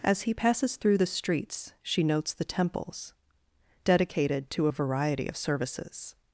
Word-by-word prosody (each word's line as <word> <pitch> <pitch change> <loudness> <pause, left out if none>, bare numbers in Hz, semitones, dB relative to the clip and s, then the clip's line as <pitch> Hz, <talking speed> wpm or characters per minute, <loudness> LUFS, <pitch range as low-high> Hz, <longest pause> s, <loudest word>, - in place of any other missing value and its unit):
As 200 0 +3
he 225 - 0
passes 235 +3 +2
through 205 -1 +4
the 185 - +4
streets 175 -3 -3
she 175 - +1
notes 155 0 +1
the 165 - -4
temples 175 +1 -3 0.7
dedicated 145 -7 +2
to 160 -3 +1
a 150 - +3
variety 140 -1 -1
of - - -8
services. 140 -5 -4
165 Hz, 150 wpm, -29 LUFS, 145-190 Hz, 0.7 s, through